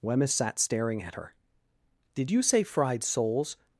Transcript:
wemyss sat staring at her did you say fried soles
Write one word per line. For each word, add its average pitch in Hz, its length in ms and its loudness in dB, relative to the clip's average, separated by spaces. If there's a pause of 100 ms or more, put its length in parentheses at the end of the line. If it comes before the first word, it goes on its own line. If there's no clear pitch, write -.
wemyss 131 320 2
sat - 280 -2
staring 113 420 0
at 90 140 -12
her - 200 -14 (800)
did 135 180 -2
you 247 100 4
say 226 220 4
fried 131 400 0
soles 120 520 -2 (240)